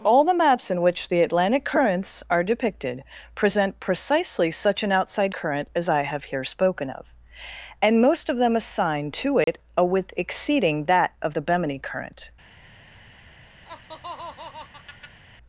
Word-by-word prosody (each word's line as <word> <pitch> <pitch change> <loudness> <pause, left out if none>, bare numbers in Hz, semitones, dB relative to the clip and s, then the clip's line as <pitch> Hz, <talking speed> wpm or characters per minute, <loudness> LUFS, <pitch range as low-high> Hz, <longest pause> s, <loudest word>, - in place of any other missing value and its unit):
All 245 +7 +6
the 355 +1 +1
maps 260 - +3
in 180 -1 -2
which 180 0 0
the 175 -1 +2
Atlantic 185 +12 +1
currents 200 - +1
are 175 0 +1
depicted 185 - -4 0.3
present 200 -2 +2
precisely 210 - +2
such 200 +5 +1
an 210 -2 -2
outside 195 +1 0
current 145 -5 -5
as 170 +1 -1
I 145 -2 +1
have 145 0 -7
here 135 -1 -6
spoken 160 -3 -2
of, - - -18 0.7
and 220 +2 +4
most 300 +6 +3
of 285 - -2
them 240 -2 +2
assign 160 -10 0 0.2
to 275 -2 +1
it 165 +2 0 0.2
a 175 - +3
width 185 +1 -2
exceeding 180 - +1
that 180 0 +2
of 160 -1 -5
the 160 +1 -5
Bemini 160 -4 -2
current. - - -10
185 Hz, 145 wpm, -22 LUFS, 160-230 Hz, 0.7 s, All